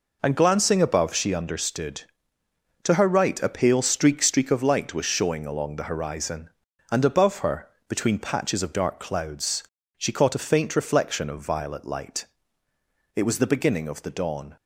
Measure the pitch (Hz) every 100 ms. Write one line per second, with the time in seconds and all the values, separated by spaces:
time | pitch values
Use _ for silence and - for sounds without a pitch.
0 | _ _ 139 139 170 196 - 190 165 92
1 | 82 - 107 87 82 80 - - 78 71
2 | - _ _ _ _ _ _ _ - 175
3 | 196 190 190 - - - 123 127 - -
4 | 147 143 - - 131 127 131 131 - 80
5 | - - 92 80 73 73 73 76 78 80
6 | 80 78 - 80 80 _ _ _ _ 117
7 | 139 185 196 - 82 69 - _ _ 110
8 | 120 101 - 117 - 101 90 98 90 -
9 | - 92 80 73 - - - _ _ _
10 | - - 135 123 - 156 156 156 - 147
11 | - - 73 76 73 78 73 73 - 69
12 | 69 - - _ _ _ _ _ _ _
13 | _ - 107 110 123 135 156 90 78 73
14 | 90 73 85 73 73 -